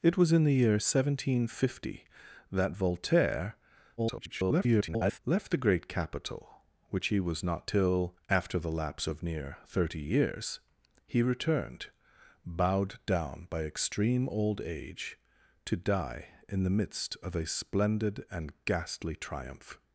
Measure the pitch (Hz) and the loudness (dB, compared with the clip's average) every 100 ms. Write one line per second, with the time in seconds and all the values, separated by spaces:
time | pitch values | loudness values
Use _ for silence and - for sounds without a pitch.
0 | 170 175 165 165 151 135 117 104 - 135 | 4 4 6 6 6 6 6 6 4 2
1 | 139 139 - 123 117 - 139 - 110 - | 2 0 0 2 0 0 -2 -2 -10 -10
2 | _ - - - _ 95 92 98 92 90 | _ -20 -20 -20 _ 0 0 2 0 0
3 | - 170 113 55 95 - _ - _ - | 2 4 4 0 -6 -10 _ -20 _ -4
4 | 113 - - - 95 165 123 110 98 78 | -4 -4 -12 -2 2 2 4 2 2 0
5 | 98 - - 185 - 147 117 90 - - | -2 -2 -2 -2 0 0 2 2 -2 -6
6 | 80 71 - 50 - - _ _ _ 95 | -4 -6 -8 -12 -14 -20 _ _ _ -4
7 | - 107 175 165 90 82 - 101 92 92 | 0 0 0 -2 -2 -4 -2 2 4 2
8 | 87 _ - 95 - 90 82 80 78 - | 0 _ 0 0 2 -4 -2 -2 -4 -6
9 | - 76 85 80 69 - - 95 82 82 | -6 -4 -4 -4 -8 -12 -6 -2 -2 -2
10 | 73 123 95 - - - _ _ _ _ | -2 0 0 -2 -10 -12 _ _ _ _
11 | _ 120 120 123 160 147 62 64 - _ | _ 0 0 0 0 -2 -2 -10 -16 _
12 | _ _ - _ - 85 90 98 98 - | _ _ -20 _ -8 0 2 2 0 -4
13 | - 90 76 73 87 82 78 - - - | 0 0 0 -8 -8 -6 -4 -4 -4 0
14 | 110 123 131 107 107 104 - 78 - - | 2 2 0 0 0 -2 -6 -8 -10 -12
15 | - - _ _ _ _ - 95 98 98 | -12 -14 _ _ _ _ -4 -2 0 0
16 | 69 58 - - - 95 92 101 98 - | -2 -8 -14 -20 -4 0 2 2 0 -4
17 | - - 90 85 82 - - 98 104 107 | -8 -8 -4 -4 -4 -6 -2 0 2 2
18 | 107 98 - 90 76 - - 90 80 - | 0 -4 -10 -8 -8 -8 -2 -2 -4 -8
19 | 85 76 - 73 64 65 - - _ | -8 -8 -8 -10 -10 -14 -18 -20 _